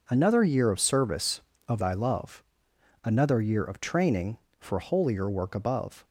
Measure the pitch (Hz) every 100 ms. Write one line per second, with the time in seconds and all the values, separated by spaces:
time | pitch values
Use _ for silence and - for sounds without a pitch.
0 | - 127 180 233 196 131 120 95 - 135
1 | 123 73 - - _ _ - 113 92 92
2 | 120 110 - - _ _ _ _ _ _
3 | 113 110 143 120 107 107 78 101 - 170
4 | 180 98 92 113 _ _ - 95 - 180
5 | 160 98 101 95 92 104 113 127 - -
6 | _